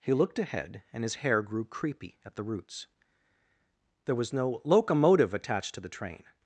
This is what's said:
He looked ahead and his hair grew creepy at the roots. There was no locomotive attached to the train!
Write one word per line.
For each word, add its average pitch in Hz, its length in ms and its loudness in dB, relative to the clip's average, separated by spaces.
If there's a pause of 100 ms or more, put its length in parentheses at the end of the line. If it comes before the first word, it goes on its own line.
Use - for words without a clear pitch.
He 131 100 2
looked 151 260 2
ahead 101 420 -6 (100)
and 117 120 -6
his 113 180 -6
hair 113 220 4
grew 110 200 -4
creepy - 640 -8
at - 100 -16
the 107 80 -6
roots. - 440 -8 (1160)
There 135 100 0
was 120 180 -2
no 127 320 -2
locomotive 156 640 6
attached 101 440 -4
to 101 60 -12
the 90 80 -12
train! 87 340 -12 (220)